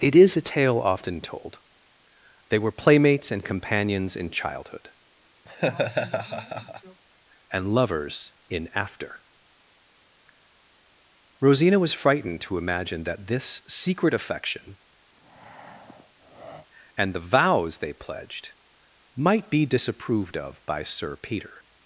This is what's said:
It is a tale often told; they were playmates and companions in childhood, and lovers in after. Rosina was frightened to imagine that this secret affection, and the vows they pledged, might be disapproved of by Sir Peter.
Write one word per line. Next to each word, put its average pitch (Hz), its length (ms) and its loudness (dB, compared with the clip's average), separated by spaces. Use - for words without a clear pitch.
It 139 140 2
is 185 200 10
a 160 60 0
tale 131 380 2
often 92 420 -2
told; - 380 -14
they 110 80 2
were 107 140 0
playmates 147 580 4
and 98 160 -6
companions 101 720 -2
in 85 160 -6
childhood, - 580 -8
and 95 200 -2
lovers 95 600 -2
in 82 260 -6
after. - 460 -8
Rosina 143 400 6
was 175 220 0
frightened 95 400 0
to - 160 -6
imagine 87 480 -4
that 90 220 -6
this 120 380 -2
secret - 480 0
affection, - 600 -6
and 98 160 -2
the 87 120 -6
vows 123 520 2
they 73 160 -8
pledged, - 580 -14
might 175 340 2
be 151 160 4
disapproved 117 720 -2
of 69 280 -10
by 76 180 -6
Sir - 320 -4
Peter. - 480 -10